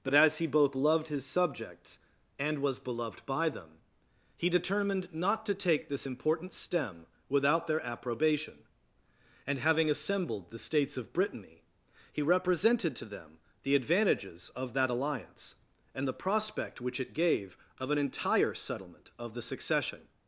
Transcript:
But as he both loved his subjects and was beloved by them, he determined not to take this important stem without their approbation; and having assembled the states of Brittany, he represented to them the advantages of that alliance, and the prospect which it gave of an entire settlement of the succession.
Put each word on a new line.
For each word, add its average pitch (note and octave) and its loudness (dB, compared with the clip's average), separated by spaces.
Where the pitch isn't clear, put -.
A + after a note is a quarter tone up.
But C3 2
as D3+ 6
he E3 0
both C#3+ 4
loved D3+ 2
his D3 -2
subjects A#2 -2
and D3 -2
was C3+ 0
beloved A#2 -6
by D3+ 0
them, E2 -8
he E3+ 0
determined F#3+ 0
not F3+ 0
to G3+ 0
take D#3+ 0
this C#3 -2
important D#3 -2
stem G2 -2
without C#3+ 2
their D3+ -2
approbation; A#2+ 0
and C#3+ -2
having D#3 2
assembled C#3+ 0
the A2+ -8
states - 0
of A#2+ -6
Brittany, G#2+ -4
he D3+ -2
represented F3 2
to - -6
them E2+ -12
the C#3 2
advantages C3 0
of B2 -6
that C3 0
alliance, B2+ -4
and C3+ -2
the C3 -2
prospect F#3 -2
which B2 -4
it A2+ -6
gave B2+ 0
of C3 -4
an D3 2
entire C#3+ 0
settlement F2+ -6
of A#2 -6
the A#2 -4
succession. - -2